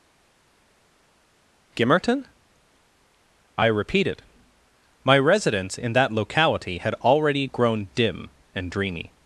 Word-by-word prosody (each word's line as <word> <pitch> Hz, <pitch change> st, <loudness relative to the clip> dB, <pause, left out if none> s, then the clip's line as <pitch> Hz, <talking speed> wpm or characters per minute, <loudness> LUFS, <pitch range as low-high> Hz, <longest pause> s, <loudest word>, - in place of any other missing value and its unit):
"Gimmerton?" 185 Hz, -, +1 dB, 1.3 s
I 110 Hz, -, +3 dB
repeated, 115 Hz, -, 0 dB, 0.8 s
my 135 Hz, +1 st, +6 dB
residence 135 Hz, -, +1 dB
in 120 Hz, -1 st, -5 dB
that 130 Hz, -1 st, +3 dB
locality 110 Hz, -, 0 dB
had 110 Hz, +4 st, -3 dB
already 145 Hz, -2 st, +2 dB
grown 115 Hz, -6 st, -1 dB
dim 115 Hz, -5 st, -2 dB, 0.3 s
and 90 Hz, -3 st, -7 dB
dreamy. 95 Hz, -3 st, -6 dB
120 Hz, 90 wpm, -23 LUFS, 100-145 Hz, 1.3 s, my